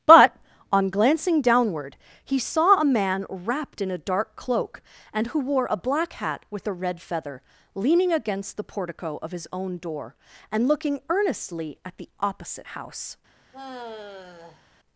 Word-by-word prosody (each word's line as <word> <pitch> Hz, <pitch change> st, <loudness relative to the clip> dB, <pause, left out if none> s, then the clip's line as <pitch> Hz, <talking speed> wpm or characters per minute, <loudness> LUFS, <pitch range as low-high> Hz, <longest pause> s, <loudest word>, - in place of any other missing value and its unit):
But 325 Hz, +1 st, +12 dB, 0.4 s
on 195 Hz, -1 st, +4 dB
glancing 295 Hz, -, +3 dB
downward, 220 Hz, -, +2 dB, 0.3 s
he 270 Hz, 0 st, 0 dB
saw 340 Hz, -, +5 dB
a 310 Hz, -, +3 dB
man 195 Hz, -8 st, +2 dB
wrapped 235 Hz, +8 st, -5 dB
in 190 Hz, -1 st, -2 dB
a 180 Hz, -, -3 dB
dark 190 Hz, +4 st, -2 dB
cloak, 245 Hz, -3 st, -3 dB, 0.3 s
and 215 Hz, +2 st, 0 dB
who 305 Hz, +6 st, -1 dB
wore 265 Hz, -2 st, 0 dB
a -, -, +2 dB
black 290 Hz, +9 st, -1 dB
hat -, -, -5 dB
with 205 Hz, -2 st, -9 dB
a 210 Hz, -, -2 dB
red 180 Hz, -1 st, -5 dB
feather, 150 Hz, -8 st, -6 dB, 0.3 s
leaning 335 Hz, -, +3 dB
against 200 Hz, -9 st, -2 dB
the 210 Hz, -, -6 dB
portico 170 Hz, -6 st, -7 dB
of 160 Hz, -, -8 dB
his 175 Hz, -3 st, -8 dB
own 185 Hz, 0 st, -5 dB
door, 155 Hz, -7 st, -8 dB, 0.4 s
and 220 Hz, +3 st, +2 dB
looking 295 Hz, -1 st, 0 dB
earnestly 195 Hz, -, -2 dB
at 185 Hz, -, -13 dB
the -, -, -13 dB
opposite 200 Hz, -1 st, -4 dB
house. -, -, -9 dB
210 Hz, 150 wpm, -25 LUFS, 180-280 Hz, 0.4 s, But